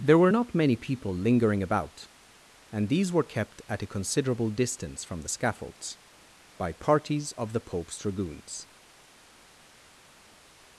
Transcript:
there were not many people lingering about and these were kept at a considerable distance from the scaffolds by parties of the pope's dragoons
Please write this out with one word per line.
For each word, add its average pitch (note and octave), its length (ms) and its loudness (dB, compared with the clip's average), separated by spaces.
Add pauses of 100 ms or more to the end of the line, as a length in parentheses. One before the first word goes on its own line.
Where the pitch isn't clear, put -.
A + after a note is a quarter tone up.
there D3 140 8
were F3+ 140 8
not A#3 260 2
many D3 220 4
people A#2 360 -6
lingering G#2 480 4
about F#2 460 -4 (640)
and G#2 180 -2
these F3 240 0
were D#3+ 120 2
kept - 440 -6
at G#2 140 -4
a G2+ 40 -6
considerable A#2 600 -2
distance G#2+ 540 -4
from E2+ 200 -10
the - 60 -10
scaffolds - 680 -6 (640)
by F2 120 -4
parties D3 600 -2
of A2+ 220 -8
the A2+ 80 0
pope's - 360 -8
dragoons F#2 720 -8 (2000)